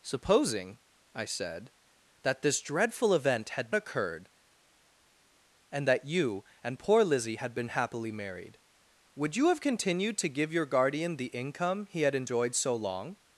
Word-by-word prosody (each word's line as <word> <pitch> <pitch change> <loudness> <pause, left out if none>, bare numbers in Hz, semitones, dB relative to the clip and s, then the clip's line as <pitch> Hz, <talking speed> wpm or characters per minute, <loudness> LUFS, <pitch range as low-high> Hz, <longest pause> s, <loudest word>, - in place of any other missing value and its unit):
"Supposing," 95 +1 +1 0.3
I - - -5
said, - - -6 0.5
"that 130 - 0
this 145 -3 +3
dreadful 225 - +2
event 135 -9 +2
had 130 - -3
occurred, 475 - -2 1.4
and 140 -1 -3
that 130 0 +5
you 140 - -1 0.2
and 120 +2 -6
poor 220 - +6
Lizzie 120 - 0
had 125 -2 -7
been 120 -1 -4
happily 115 -1 -2
married, 100 -4 -10 0.6
would 150 +2 -2
you 295 +7 +5
have 355 -4 +3
continued 205 -5 0
to 180 - +2
give 155 +2 -2
your 165 -2 +1
guardian 145 +6 +2
the 125 -2 -6
income 175 +11 -3
he 175 -5 -4
had 140 -1 +4
enjoyed 125 -2 0
so 120 0 +3
long?" 105 - -6
140 Hz, 150 wpm, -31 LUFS, 120-180 Hz, 1.4 s, poor